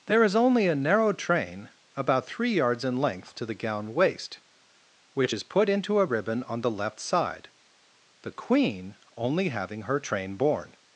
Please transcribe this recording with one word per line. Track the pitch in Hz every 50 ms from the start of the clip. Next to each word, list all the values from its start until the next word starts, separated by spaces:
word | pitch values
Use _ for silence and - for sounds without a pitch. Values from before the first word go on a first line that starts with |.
| _
There | - 202 226 226
is | 202 185
only | 220 240 262 247 240 202
a | 180 156
narrow | 139 135 151 185 220 220 214 190
train, | - - - 175 160 104 87 90 95 110 - _ _ _ _ _
about | 139 131 - 135 131 -
three | - - - 233 247 226
yards | 170 135 120 120 117 127
in | 131 123
length | 127 143 135 95 92 - - -
to | - 123
the | 107 113 -
gown | - 110 107 104 107 107 113
waist, | 151 190 160 - - - - - - _ _ _ _ _ _ _ _ _ _ _ _ _ _ _
which | 135 131 123
is | 117 101
put | - _ - 185 214
into | 202 196 202 180 - 208
a | 208 196
ribbon | 147 123 110 98 113 113 123
on | 120 - 113 120
the | 113 123
left | 110 98 101 110 - -
side, | - - - 175 143 98 80 82 - - _ _ _ _ _ _ _ _ _ _ _ _ _ _
the | - 104
Queen | - - - - 240 294 269 156 107 92 90 95 107 _ _ _ _
only | 117 117 127 147 180 196 160
having | 120 104 92 - 104 107
her | 101 107 135 147
train | 143 - 113 98 95 98 98
borne. | 95 131 151 135 92 80 - - _ _ _ _